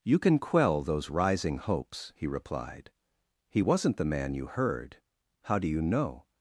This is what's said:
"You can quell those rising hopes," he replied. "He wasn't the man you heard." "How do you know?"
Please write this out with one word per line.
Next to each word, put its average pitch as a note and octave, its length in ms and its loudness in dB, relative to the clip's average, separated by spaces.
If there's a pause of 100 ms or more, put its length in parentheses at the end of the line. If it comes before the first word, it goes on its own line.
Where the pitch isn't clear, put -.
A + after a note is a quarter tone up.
"You C3 140 4
can E3 220 4
quell G2+ 420 2
those D2+ 300 -2
rising F2 480 0
hopes," - 560 -6
he - 100 -6
replied. C2+ 680 -8 (580)
"He G#2+ 120 2
wasn't C3 380 2
the D#2+ 80 -2
man C#2 300 -2
you C2 120 -6
heard." C#2+ 520 -4 (440)
"How G#2 160 -2
do F#2 80 -2
you D#2 140 0
know?" E2 460 -2 (140)